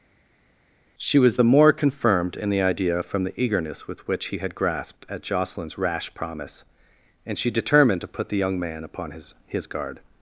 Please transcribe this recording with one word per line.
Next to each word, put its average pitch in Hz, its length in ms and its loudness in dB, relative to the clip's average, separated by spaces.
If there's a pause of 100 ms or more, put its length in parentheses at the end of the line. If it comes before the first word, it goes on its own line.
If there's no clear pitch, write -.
(1000)
She - 200 2
was 127 180 6
the 123 100 4
more 147 280 8
confirmed 101 640 0
in 104 140 -4
the 98 120 2
idea 90 400 0
from 95 220 -4
the 95 160 -6
eagerness 92 480 -2
with - 180 -12
which 95 200 -4
he 98 120 -6
had 90 160 -6
grasped 82 540 -4
at 98 160 -10
Jocelyn's 92 520 -4
rash 87 380 -4
promise, 80 500 -10 (640)
and 110 100 -6
she - 140 -2
determined 113 520 4
to 87 60 -10
put - 200 -8
the 104 100 -2
young 95 220 0
man 80 240 -6
upon 80 260 -10
his 80 240 -16 (140)
his - 180 -4
guard. 67 340 -8 (220)